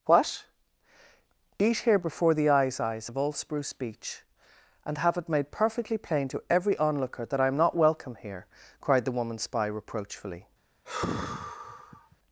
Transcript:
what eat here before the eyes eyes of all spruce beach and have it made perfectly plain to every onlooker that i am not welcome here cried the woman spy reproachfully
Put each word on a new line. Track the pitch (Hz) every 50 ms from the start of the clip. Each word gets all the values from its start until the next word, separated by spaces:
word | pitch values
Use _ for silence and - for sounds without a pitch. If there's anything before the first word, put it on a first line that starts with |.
| _
what | - 165 202 302 - - - - _ _ _ _ _ _ _ _ _ _ - - - _ _ _ _ _ _ _ _ _ -
eat | 196 226 233 -
here | - 240 214 190
before | 175 165 - - 175 165 160
the | 151 151 147
eyes | 143 139 135 131 123 -
eyes | 123 113 113 110 - -
of | 120
all | 135 143 147 147
spruce | - - _ 151 147 143 - -
beach | _ 127 117 104 _ - - - - _ _ _ _ _ _ - - _ _ _ _ _
and | 156 147 139
have | 170 175 165
it | 180 165
made | - 160 147 143 _
perfectly | - - 214 226 - - 220 - 226
plain | 214 - - 165 143 139 131
to | - - - _
every | 170 180 175 208 165
onlooker | - 151 151 147 143 135 123 - - 120
that | - - 131
i | 135 135
am | 135
not | 147 165 - -
welcome | 170 160 156 160 - - 131 117
here | - - 107 98 90 - _ _ - - - _ _
cried | - - 135 127 107
the | 127
woman | 123 123 120 117 113 110
spy | - - - 117 107
reproachfully | 107 104 107 - - - 110 101 - - - - 101 87 87 - _ _ _ _ _ _ _ _ - - - - - - - - - - - - - - - - - - - - - - - _ _ _ _ _ _